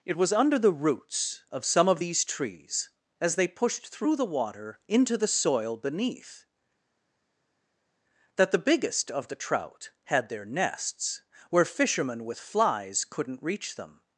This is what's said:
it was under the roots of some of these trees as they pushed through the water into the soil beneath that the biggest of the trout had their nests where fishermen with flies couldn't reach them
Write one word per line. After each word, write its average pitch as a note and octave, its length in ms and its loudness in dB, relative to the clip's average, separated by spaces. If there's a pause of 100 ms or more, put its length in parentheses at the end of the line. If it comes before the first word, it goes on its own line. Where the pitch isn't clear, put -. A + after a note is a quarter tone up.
it E3+ 120 -2
was F#3 160 2
under C#4 240 4
the G#3+ 140 6
roots - 800 -2
of B2+ 140 -6
some F3 220 4
of F3 120 4
these E3+ 260 -2
trees - 680 -6 (280)
as E3+ 160 0
they F#3 120 2
pushed - 400 -4
through D4+ 300 0
the C4 80 0
water G#2+ 640 -4
into A#3 300 4
the G#3 100 0
soil A#2 500 0
beneath E3+ 680 -6 (1900)
that F#3 160 4
the G3 60 2
biggest B3 520 0
of B2+ 180 -6
the C#3 80 -10
trout - 540 -6 (140)
had B2+ 240 0
their G#2 160 -8
nests - 760 -6 (280)
where F3 140 6
fishermen C3+ 600 0
with A2+ 140 -6
flies A2 680 0
couldn't C3 380 -6
reach F3+ 340 -6
them D#2 260 -14 (160)